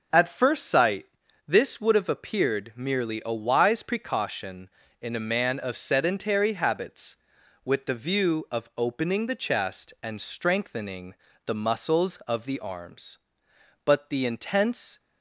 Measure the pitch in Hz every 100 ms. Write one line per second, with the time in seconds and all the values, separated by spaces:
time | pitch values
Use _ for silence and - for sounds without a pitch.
0 | _ 165 170 - 254 311 - 147 117 101
1 | - _ _ _ - 180 269 - 214 214
2 | 180 143 - 214 143 104 104 123 135 131
3 | 117 110 113 113 110 139 190 226 - 226
4 | - 117 101 - 98 92 92 _ _ _
5 | 117 117 110 117 123 135 131 117 - 135
6 | 160 190 208 202 214 190 147 107 92 -
7 | - - _ _ _ _ - 135 - 120
8 | 135 202 185 156 - 120 - - 120 -
9 | 165 196 226 262 - 117 95 - - -
10 | 113 107 - - 175 196 - 117 101 92
11 | 90 - _ _ - 110 110 117 - 160
12 | 185 - - 117 120 135 98 90 87 -
13 | - - _ _ _ _ _ _ - 143
14 | _ 139 123 117 - 202 220 247 - -
15 | _ _